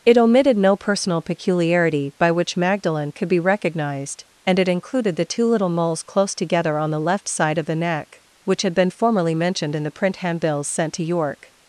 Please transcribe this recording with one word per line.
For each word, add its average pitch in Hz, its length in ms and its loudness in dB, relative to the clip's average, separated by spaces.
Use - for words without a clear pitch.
It 233 140 6
omitted 240 400 4
no 196 180 4
personal 196 460 -2
peculiarity 165 960 0
by 170 140 2
which 170 240 -2
Magdalen 175 560 -2
could - 160 -6
be 180 100 2
recognized, 160 880 -2
and 185 120 2
it 185 100 2
included 185 500 -2
the 170 80 0
"two 233 200 -2
little 220 220 2
moles 170 340 0
close - 320 0
together 165 440 0
on 156 120 0
the 156 100 -2
left 175 280 -2
side 160 300 0
of 156 80 -4
the 160 100 -2
neck," 165 460 -6
which 190 160 0
had 185 120 0
been 180 160 4
formerly 190 440 0
mentioned 160 420 -2
in 151 80 -4
the 151 80 -4
print 190 260 -2
handbills 165 500 -2
sent 160 260 -2
to 170 100 -4
York. 160 480 -4